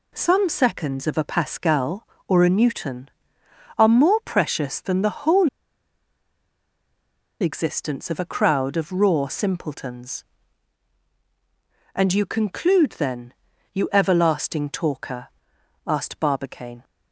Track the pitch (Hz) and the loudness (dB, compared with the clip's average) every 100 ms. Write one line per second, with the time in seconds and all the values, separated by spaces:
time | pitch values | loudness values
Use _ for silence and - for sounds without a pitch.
0 | _ - - 381 392 - 240 - 147 135 | _ -6 0 2 2 2 0 0 -4 -2
1 | 156 151 151 - 147 - 165 147 131 202 | -2 -2 -2 -4 -4 -2 0 0 0 -6
2 | _ _ - 180 175 190 240 - 147 123 | _ _ 0 4 4 4 2 0 -8 -8
3 | 135 _ _ _ _ _ - - 220 233 | -14 _ _ _ _ _ -12 2 4 6
4 | 311 440 - 214 156 - 139 - - 185 | 4 2 0 -2 0 -2 -4 -4 -2 0
5 | 202 - 302 381 349 _ _ _ _ _ | 0 -2 2 4 2 _ _ _ _ _
6 | _ _ _ _ _ _ _ _ _ _ | _ _ _ _ _ _ _ _ _ _
7 | _ _ _ _ 170 - 160 - - 139 | _ _ _ _ -4 0 -4 -4 -6 -8
8 | - 165 175 - 196 143 131 160 156 185 | -6 -6 -6 0 2 2 0 -4 -4 0
9 | 202 160 139 - 196 180 156 139 127 123 | 2 2 -2 -2 -2 -2 -6 -8 -10 -10
10 | 123 - _ _ _ _ _ _ _ _ | -12 -14 _ _ _ _ _ _ _ _
11 | _ _ _ _ _ _ _ _ _ - | _ _ _ _ _ _ _ _ _ -2
12 | 196 196 202 - 214 - 339 381 294 - | 2 2 0 -2 -2 0 2 4 2 0
13 | 139 123 120 _ _ _ _ 190 202 202 | -4 -4 -12 _ _ _ _ -4 2 2
14 | 190 175 170 147 - 151 147 - 160 135 | 4 4 4 2 -4 -4 -4 -2 -2 -2
15 | - 123 127 _ _ _ _ _ - 147 | -8 -10 -10 _ _ _ _ _ -4 -4
16 | - - 156 139 131 - 120 120 _ _ | -4 -2 -2 0 -6 -10 -12 -14 _ _
17 | _ | _